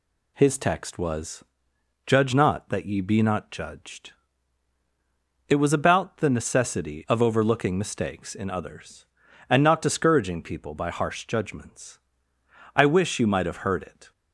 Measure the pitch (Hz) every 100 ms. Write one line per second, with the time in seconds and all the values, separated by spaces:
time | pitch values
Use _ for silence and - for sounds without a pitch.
0 | _ _ _ - 139 - - 78 - -
1 | 85 78 80 - _ _ _ _ _ _
2 | - 131 135 131 147 78 _ 101 92 101
3 | 95 110 110 107 - - 78 76 - -
4 | - _ _ _ _ _ _ _ _ _
5 | _ _ _ _ _ 147 147 151 165 185
6 | - _ 156 120 - 131 123 101 76 76
7 | - 117 117 113 110 110 101 92 104 -
8 | 101 - - - 95 92 82 - - -
9 | _ _ _ - - 131 151 160 147 -
10 | 165 156 92 85 - 80 - 78 85 -
11 | 82 - - 113 101 - 87 - - -
12 | _ _ _ _ _ - - 139 143 175
13 | 165 - 110 98 85 82 98 87 - _
14 | - _ _